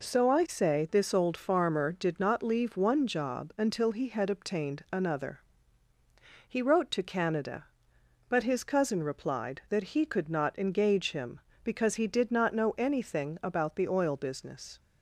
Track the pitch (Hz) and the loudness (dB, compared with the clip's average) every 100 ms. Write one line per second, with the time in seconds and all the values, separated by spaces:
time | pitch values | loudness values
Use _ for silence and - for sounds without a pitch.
0 | - 247 247 294 339 - 175 147 160 208 | 0 2 4 4 2 2 2 2 2 2
1 | 196 196 175 165 - 185 170 156 147 175 | 2 2 2 -2 0 2 2 2 -2 -2
2 | 180 170 196 240 233 226 240 - 196 285 | -4 0 0 0 0 0 -2 0 2 2
3 | 262 165 139 123 151 - 220 226 226 214 | 0 -2 -4 -6 -8 -2 -2 2 0 0
4 | 262 220 196 202 - 180 143 143 - 190 | -4 -2 -2 -2 -4 -4 -4 -6 -6 -2
5 | 185 143 135 139 _ _ _ _ _ _ | -2 -2 -6 -10 _ _ _ _ _ _
6 | _ _ - - _ 254 254 330 302 - | _ _ -20 -20 _ -2 4 4 4 -4
7 | 180 185 170 156 131 - - _ _ _ | -2 0 0 0 -4 -10 -14 _ _ _
8 | _ _ _ 247 226 247 - 285 277 190 | _ _ _ 0 2 -2 0 2 2 0
9 | 147 139 156 131 117 135 - 208 196 302 | -2 -4 -2 -2 -4 -10 -4 -4 0 -2
10 | 311 214 156 160 147 - 196 185 208 202 | 0 -2 -2 0 0 0 -2 2 4 2
11 | - 156 123 139 _ - - - 220 208 | 0 -6 -8 -12 _ -8 -8 0 -2 0
12 | 220 240 247 233 226 220 220 - 254 277 | 0 0 0 2 2 2 0 0 0 0
13 | - 160 143 165 190 175 156 - 185 185 | -2 -4 -4 -4 -2 0 0 0 0 2
14 | 170 139 135 131 135 135 - - _ _ | 0 0 -4 -6 -12 -16 -16 -18 _ _